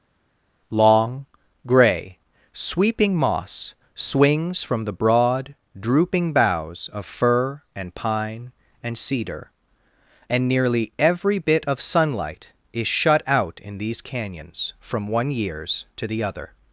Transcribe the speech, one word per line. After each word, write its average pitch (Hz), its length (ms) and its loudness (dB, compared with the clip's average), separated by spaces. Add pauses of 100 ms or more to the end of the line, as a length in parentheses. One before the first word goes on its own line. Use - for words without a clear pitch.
(680)
Long, 110 560 4 (400)
gray, 101 520 4 (360)
sweeping 202 640 0
moss 104 580 -2 (200)
swings 151 680 2
from 113 220 -4
the 101 60 -4
broad, 120 640 2 (240)
drooping 160 540 0
boughs 87 600 0
of 104 140 -8
fir 127 560 0 (140)
and 90 180 -8
pine 110 580 -6 (300)
and 117 140 -6
cedar 101 540 -2 (800)
and 127 180 0
nearly 123 500 0
every 180 400 0
bit 156 280 0
of 139 160 -2
sunlight 117 680 -2 (240)
is 117 160 -4
shut - 380 2
out 120 380 -2
in 101 140 -10
these 110 240 -6
canyons 90 760 -10
from 104 280 -4
one 117 240 -2
year's 92 540 -4 (100)
to - 100 -6
the 110 180 -4
other. 90 300 -6 (200)